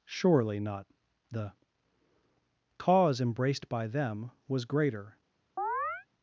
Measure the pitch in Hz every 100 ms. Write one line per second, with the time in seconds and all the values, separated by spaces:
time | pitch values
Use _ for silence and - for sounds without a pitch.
0 | - - 185 151 110 104 104 101 98 _
1 | _ _ _ 113 104 - _ _ _ _
2 | _ _ _ _ _ _ _ _ - 185
3 | 175 123 123 113 131 139 - 117 113 131
4 | 131 107 117 _ - 131 120 139 151 107
5 | 104 _ _ _ _ - 427 494 587 740
6 | 831 _